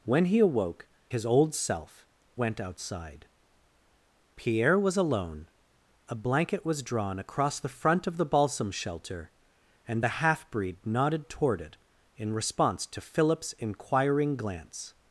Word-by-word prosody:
When 170 +3 +4
he 210 +6 +4
awoke 155 - +2 0.2
his 120 -2 -3
old 145 +6 +5
self, - - -3 0.3
went 115 -3 -2
outside. 85 -4 -9 1.1
Pierre 120 +11 +4
was 195 -1 +2
alone; 90 - -1 0.6
a 120 - -5
blanket 155 - 0
was 160 -3 -1
drawn 105 -6 -3
across 140 +8 -1
the 145 -3 -6
front 160 +9 +2
of 185 -3 -4
the 175 - +2
balsam 145 -6 +2
shelter, 85 -2 -8 0.6
and 115 0 -2
the 120 -1 0
half 160 0 +2
breed 95 -5 -5
nodded 140 +7 0
toward 105 - 0
it 75 - -16 0.4
in 110 0 -5
response 110 -1 +1
to - - -10
Philip's 160 0 +1
inquiring 140 +6 +1
glance. 95 - -8
125 Hz, 140 wpm, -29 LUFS, 100-155 Hz, 1.1 s, old